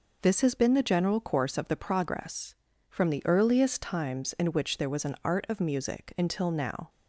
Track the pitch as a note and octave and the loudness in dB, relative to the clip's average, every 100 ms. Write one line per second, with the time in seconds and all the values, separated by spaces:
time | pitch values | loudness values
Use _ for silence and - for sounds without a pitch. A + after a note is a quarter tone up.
0 | _ _ F#3 G3 C4 - A#3+ C4+ C4 F3+ | _ _ 0 2 0 2 2 4 2 2
1 | F#3 A3 - C#3+ C3 - - D3+ - F#3+ | 2 0 0 0 0 -4 -4 -6 -2 -2
2 | E3+ - - - - _ _ _ _ - | -2 -6 -6 -12 -14 _ _ _ _ 0
3 | F3 C#3+ - F3+ A3+ B3 C4+ - - F3 | 0 2 2 4 6 4 2 0 -6 -4
4 | C#3+ C3 C3 - E3+ D#3 C#3 - C#3+ D3 | -4 -4 -6 -2 0 0 -2 -4 -4 -2
5 | C#3+ - - F#3 - G#3+ E3 C#3 - - | -4 -4 -2 -2 -2 -2 0 0 -4 -8
6 | - - F3 - F3 D#3+ B2 - D#3+ _ | -8 -2 -2 0 -2 0 -4 -6 -14 _